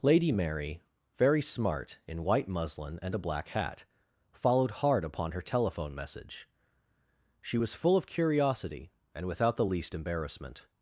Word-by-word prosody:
Lady 160 Hz, +3 st, +7 dB
Mary, 80 Hz, -4 st, -2 dB, 0.3 s
very 145 Hz, +4 st, +5 dB
smart 120 Hz, -8 st, -2 dB
in 80 Hz, +1 st, -6 dB
white -, -, +3 dB
muslin 80 Hz, -3 st, -5 dB
and 95 Hz, 0 st, -4 dB
a 110 Hz, -, 0 dB
black 80 Hz, -5 st, -4 dB
hat, -, -, -3 dB, 0.5 s
followed 130 Hz, +1 st, +3 dB
hard 140 Hz, -, +4 dB
upon 80 Hz, +1 st, -5 dB
her 90 Hz, 0 st, -5 dB
telephone 115 Hz, -, -1 dB
message. 70 Hz, 0 st, -9 dB, 0.9 s
She 120 Hz, -, -2 dB
was 115 Hz, -1 st, 0 dB
full 180 Hz, +3 st, +5 dB
of 185 Hz, -, -3 dB
curiosity 140 Hz, -, +1 dB, 0.2 s
and 80 Hz, +5 st, -6 dB
without 115 Hz, +6 st, +1 dB
the -, -, +4 dB
least 90 Hz, -4 st, -1 dB
embarrassment. 80 Hz, -2 st, -6 dB
95 Hz, 150 wpm, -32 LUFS, 80-130 Hz, 0.9 s, Lady